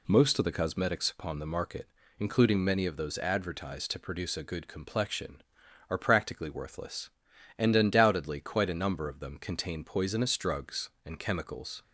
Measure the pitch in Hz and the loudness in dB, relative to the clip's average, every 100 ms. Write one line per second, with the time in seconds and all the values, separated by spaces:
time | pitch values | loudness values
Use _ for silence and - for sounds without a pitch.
0 | - 107 143 - 85 85 80 87 92 87 | 4 4 6 2 0 0 -2 0 -2 -2
1 | - - 90 76 76 85 - - - _ | -4 -4 -8 -6 -2 -2 -2 -6 -12 _
2 | _ _ 104 - 113 98 95 95 92 76 | _ _ -2 4 6 6 4 2 0 -2
3 | 76 - 90 98 90 80 73 69 - - | -4 -2 -2 -2 -2 -8 -10 -10 -8 -8
4 | - 87 90 - 76 87 - 82 73 117 | -6 -6 -4 -6 -6 -8 -8 -14 -4 -2
5 | 101 - - - _ _ - - _ 95 | -2 -4 -10 -14 _ _ -20 -20 _ -2
6 | - 110 - - 78 69 65 - - - | 4 4 4 -8 -6 -6 -10 -10 -10 -10
7 | - _ _ - - - 113 110 104 113 | -12 _ _ -20 -20 0 4 6 6 8
8 | 110 90 76 73 - 110 98 85 98 85 | 8 6 -2 -8 -2 0 0 0 -2 0
9 | 76 69 69 73 - 85 92 80 73 98 | -4 -6 -10 -8 -6 -4 -4 -6 -4 -2
10 | 95 110 123 - 90 73 71 - - _ | 0 0 -2 -2 -2 -4 -6 -8 -10 _
11 | - 80 - 90 - 64 - - _ | -12 -6 -2 -2 -4 -10 -10 -14 _